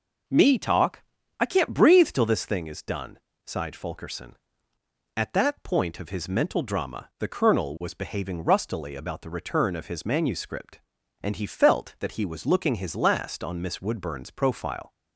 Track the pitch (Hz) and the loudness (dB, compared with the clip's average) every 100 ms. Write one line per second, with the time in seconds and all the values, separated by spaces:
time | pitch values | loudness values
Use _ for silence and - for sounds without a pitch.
0 | _ _ _ 135 262 254 - 90 143 - | _ _ _ 6 6 6 2 2 2 -2
1 | _ _ _ _ 247 370 - 110 240 370 | _ _ _ _ 0 2 0 6 8 8
2 | 339 - 110 110 - 98 80 76 - 78 | 6 2 2 2 0 -4 -2 -10 -6 -6
3 | 60 - _ _ - - 82 - 90 82 | -6 -14 _ _ -8 -6 -6 -6 -8 -8
4 | 85 - 60 - _ _ _ _ _ _ | -10 -12 -14 -20 _ _ _ _ _ _
5 | _ - 110 180 262 - - 175 90 - | _ -6 -2 0 0 -2 -2 0 0 -4
6 | 85 95 87 98 165 175 110 98 69 60 | -6 -6 -2 -2 0 -2 -2 -4 -4 -8
7 | - _ 107 - 226 139 71 76 87 - | -14 _ -8 2 2 4 0 -6 -8 -8
8 | 95 101 95 87 95 202 - 87 73 69 | -6 -4 -4 -4 0 0 0 -6 -6 -8
9 | 80 80 82 85 - 160 110 87 - 85 | -8 -8 -8 -8 -4 0 0 -2 -6 -6
10 | 98 147 160 87 - - - - _ _ | -2 0 0 -4 -8 -10 -12 -20 _ _
11 | _ _ - 90 104 - 285 - - _ | _ _ -6 -4 -6 4 4 4 -2 _
12 | 98 - 95 82 131 180 160 107 90 101 | -6 -2 -4 -2 0 0 0 -2 -4 -2
13 | 170 170 - - 80 87 87 - 95 113 | 0 0 -4 -8 -6 -4 -4 -4 -6 -4
14 | 87 69 - - 135 - 73 - - _ | -4 -6 -10 -2 -2 0 -6 -6 -10 _
15 | _ | _